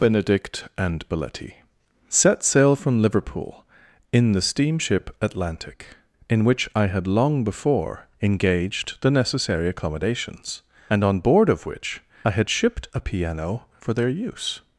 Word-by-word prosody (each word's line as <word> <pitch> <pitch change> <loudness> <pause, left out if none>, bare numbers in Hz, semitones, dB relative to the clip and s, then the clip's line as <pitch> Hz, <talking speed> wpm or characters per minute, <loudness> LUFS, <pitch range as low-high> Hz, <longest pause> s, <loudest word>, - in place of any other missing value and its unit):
Benedict 105 -4 +1
and 85 -5 -3
Belletti, 80 -5 -7 0.5
set - - +6
sail 140 0 +6
from 125 -5 +1
Liverpool 110 - -2 0.5
in 120 -2 +5
the 95 -2 +1
steamship 140 - 0
Atlantic, 90 -6 -6 0.3
in 110 -2 +2
which 125 +3 +3
I 105 -1 +3
had 95 -1 -3
long 120 +8 +2
before 115 +6 -2
engaged 95 -1 0
the 135 - +4
necessary 120 - +1
accommodations, 85 +6 -5 0.3
and 105 -1 +2
on 100 -1 +3
board 200 - +5
of - - 0
which - - -7 0.2
I - - +3
had - - 0
shipped 235 0 0
a - - -1
piano 85 +2 -5
for 115 - -5
their 120 +1 0
use. 245 - -5
110 Hz, 140 wpm, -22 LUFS, 95-130 Hz, 0.5 s, set